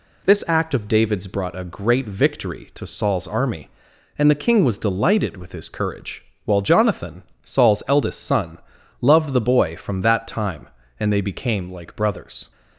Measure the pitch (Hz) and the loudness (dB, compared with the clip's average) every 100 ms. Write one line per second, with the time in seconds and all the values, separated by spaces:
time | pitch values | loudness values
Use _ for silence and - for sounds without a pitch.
0 | _ _ - 202 - 165 165 123 104 110 | _ _ 2 2 2 0 0 -4 2 2
1 | 107 101 95 101 92 92 90 - 101 127 | 2 0 -2 -4 -4 -6 -10 -4 0 0
2 | 123 98 151 - 95 80 - - 92 - | -2 0 0 0 -8 -8 -12 -12 -8 -2
3 | 104 95 85 110 135 87 - _ _ _ | 0 0 -2 -2 -2 -4 -10 _ _ _
4 | _ - 147 147 - 233 143 104 107 92 | _ 2 2 4 4 4 4 2 -2 0
5 | 135 214 113 95 85 85 - - 98 50 | 2 2 -2 -6 -12 -10 -10 -6 -6 -6
6 | - - _ _ - 101 101 175 240 - | -14 -14 _ _ 0 0 4 4 4 -2
7 | 120 117 - _ - - 120 104 - 143 | -10 -12 -20 _ -4 4 4 4 2 2
8 | 110 - - 127 87 80 - _ _ _ | 2 -4 -2 -2 -2 -12 -20 _ _ _
9 | 120 160 147 127 110 127 85 82 - 95 | 4 4 4 0 2 2 2 -2 -4 0
10 | 107 113 - - 104 78 - _ _ _ | 2 2 -2 -4 -4 -6 -14 _ _ _
11 | 104 101 98 90 123 104 90 90 85 - | 0 0 -2 -4 -4 -2 -4 -10 -14 -2
12 | 107 92 - - - _ _ | -2 -2 -12 -16 -16 _ _